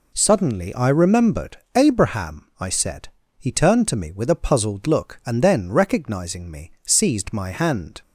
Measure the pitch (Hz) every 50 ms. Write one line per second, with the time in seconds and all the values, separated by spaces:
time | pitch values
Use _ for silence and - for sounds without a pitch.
0 | _ _ _ - - - 208 208 202 139 110 92 87 98 - 120 123 131 143 156
1 | 175 185 214 240 233 220 135 92 69 - - - _ _ _ 247 285 302 254 208
2 | 165 - - 107 87 78 76 73 _ _ _ _ 90 92 - - - 92 69 71
3 | - - _ _ _ _ _ _ - 131 - - 147 175 226 247 233 - 143 110
4 | 85 78 87 98 117 131 165 - - - 156 123 107 110 101 98 - 156 160 120
5 | - - - - _ 131 117 117 151 196 190 117 90 87 104 156 196 - - 214
6 | 139 - 107 92 90 85 - 90 87 85 78 73 78 - - _ _ - - -
7 | - 185 120 101 - - - 104 92 92 90 - 165 170 139 101 80 - - -
8 | _ _